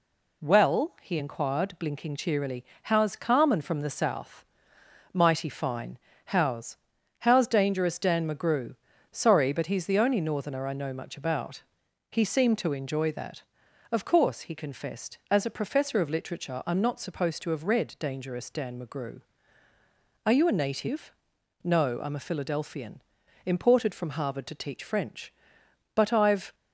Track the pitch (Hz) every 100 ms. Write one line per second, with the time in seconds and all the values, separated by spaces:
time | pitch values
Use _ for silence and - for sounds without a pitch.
0 | _ _ _ _ 147 202 151 175 320 _
1 | - 165 143 - 139 139 196 - 156 147
2 | 156 143 - 147 139 123 - - - 220
3 | 214 - - 254 302 170 - 151 147 -
4 | 147 - - - _ _ _ _ _ -
5 | _ 185 170 160 147 - 139 120 117 123
6 | _ _ - 190 147 117 - - _ _
7 | _ _ 233 254 233 220 196 190 180 -
8 | 190 170 160 147 165 147 120 123 _ _
9 | _ - 240 180 135 143 160 196 165 196
10 | 247 240 156 143 139 131 135 139 139 131
11 | 131 - 156 147 - - _ _ _ _
12 | _ - 214 - 247 220 165 139 135 151
13 | 156 143 127 - _ _ _ _ _ 220
14 | - 339 190 117 - 160 147 131 135 123
15 | - - _ 202 226 - 208 277 285 220
16 | 147 160 - 170 - 131 - 175 233 -
17 | - - 175 160 175 156 165 233 131 -
18 | 147 135 131 123 - - 127 123 120 139
19 | 117 117 _ _ _ _ _ _ _ _
20 | _ _ 220 254 339 196 139 135 208 294
21 | - _ _ _ _ _ 180 170 139 120
22 | 143 143 - 160 135 147 151 147 110 -
23 | _ _ _ _ - 180 240 247 220 -
24 | 160 139 143 135 127 151 147 135 - 214
25 | 123 - - _ _ _ _ _ _ -
26 | 214 226 208 202 - _ _